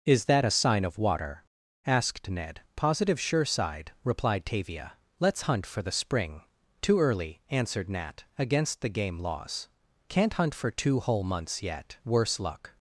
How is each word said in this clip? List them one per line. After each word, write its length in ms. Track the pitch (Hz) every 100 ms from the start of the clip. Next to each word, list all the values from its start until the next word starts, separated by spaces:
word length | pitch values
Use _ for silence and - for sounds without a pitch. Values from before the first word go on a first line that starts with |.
"Is 200 | - 127
that 200 | - 143
a 60 | 120
sign 320 | - 135 104
of 140 | 92 92
water?" 480 | 104 78 76 71 _ _ _ _
asked 440 | - 127 - - -
Ned. 320 | 90 80 - _
"Positive 440 | - 151 156 202 160
sure 260 | - 160
side," 460 | 143 - 87 76 80 -
replied 420 | 127 113 120 101
Tavia. 480 | - 110 90 80 - - _ _
"Let's 240 | 185 -
hunt 220 | - 117
for 160 | - -
the 100 | 95
spring." 500 | - - 127 82 76 _ _ _ _
"Too 180 | - 202
early," 420 | 147 98 80 80 _
answered 400 | 135 120 110 92
Nat, 340 | 95 78 - - -
"against 440 | 127 143 156 -
the 80 | 117
game 300 | 98 98 87
laws. 500 | 87 76 - - - _ _ _ _
Can't 240 | 180 214
hunt 220 | - 165
for 160 | - 120
two 280 | - 143 131
whole 240 | - 110
months 380 | 95 90 82 -
yet. 360 | 95 76 - -
Worse 360 | - 117 110 -
luck." 320 | 92 73 - _ _